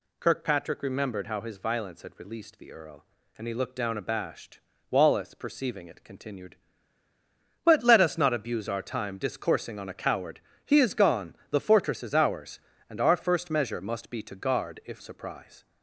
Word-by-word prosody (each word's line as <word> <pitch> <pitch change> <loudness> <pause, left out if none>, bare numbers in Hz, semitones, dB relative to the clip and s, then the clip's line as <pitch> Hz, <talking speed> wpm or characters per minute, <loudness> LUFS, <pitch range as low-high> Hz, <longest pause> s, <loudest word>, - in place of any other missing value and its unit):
Kirkpatrick 150 -4 0
remembered 130 -6 -2
how 105 -1 -4
his 115 -2 -9
violence 110 -3 -4
had - - -15
released 110 0 -12
the - - -16
earl, 75 -2 -15 0.3
and 115 - -9
he 115 - -4
looked 130 +1 -4
down 115 -3 -2
abashed. 105 -3 -6 0.3
Wallace, - - +4
perceiving 110 -10 -7
it, 80 - -20
continued, 95 -5 -14 1.1
"But 325 -5 +7
let 235 -4 +9
us 165 -6 +2
not 140 -6 +3
abuse 115 -1 -4
our 100 -1 -3
time 100 -3 -5
discoursing 105 +2 -2
on 100 -1 -8
a - - -7
coward. - - -3 0.3
He 295 - +6
is 250 -9 +3
gone, 125 - +2 0.2
the 145 - +2
fortress 215 -1 +3
is - - -6
ours, - - +1 0.3
and - - -11
our 175 - +5
first 175 0 -1
measure 145 - -1
must 115 +5 -7
be 115 -3 -6
to 95 - -14
guard 130 +5 -2
if - - -11
surprise." - - -13
115 Hz, 175 wpm, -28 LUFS, 100-145 Hz, 1.1 s, let